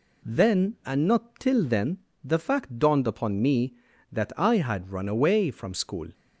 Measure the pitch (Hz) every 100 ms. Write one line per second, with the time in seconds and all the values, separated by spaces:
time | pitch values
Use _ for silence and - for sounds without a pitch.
0 | _ _ 113 117 226 190 196 - - 135
1 | 165 226 - _ 254 262 143 107 113 190
2 | _ _ 131 160 - - - 117 151 143
3 | 120 - 110 98 131 131 127 _ _ _
4 | _ 113 104 - 190 226 123 101 92 95
5 | 101 110 151 214 175 - 98 95 - 92
6 | 82 - _ _